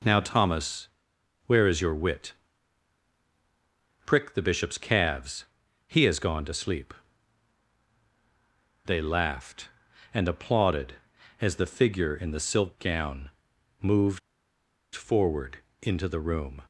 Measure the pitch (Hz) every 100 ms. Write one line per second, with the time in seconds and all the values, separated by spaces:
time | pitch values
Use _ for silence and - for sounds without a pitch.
0 | 110 104 - 120 98 80 78 - - _
1 | _ _ _ _ - 117 101 82 87 78
2 | 87 71 - - _ _ _ _ _ _
3 | _ _ _ _ _ _ _ _ _ _
4 | - 147 - - 90 87 85 - - 110
5 | 82 69 - - - _ _ _ _ 165
6 | 123 78 95 78 73 73 - 82 - -
7 | _ _ _ _ _ _ _ _ _ _
8 | _ _ _ _ _ _ _ _ - 87
9 | 78 85 82 67 - - - _ _ -
10 | - 117 87 82 - 117 98 76 67 -
11 | _ _ - _ 104 85 90 - 120 95
12 | 80 73 87 78 - 110 92 _ 95 82
13 | 76 67 67 _ _ _ _ _ 98 104
14 | 101 95 _ _ _ _ _ _ _ -
15 | - 113 92 78 65 - _ _ 113 90
16 | 90 82 80 82 69 69